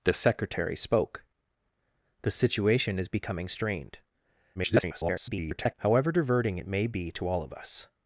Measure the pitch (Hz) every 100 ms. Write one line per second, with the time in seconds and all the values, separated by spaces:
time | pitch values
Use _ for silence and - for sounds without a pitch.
0 | - - 123 - 104 - 82 82 - 113
1 | - - _ _ _ _ _ _ _ _
2 | _ _ - - 123 - 104 107 - 95
3 | 90 107 - 90 90 - 110 90 64 -
4 | _ _ _ _ _ 92 92 110 85 -
5 | 85 90 - 95 80 - 120 - 104 120
6 | 151 170 135 123 117 90 92 98 113 107
7 | 85 - 90 90 71 - - - - _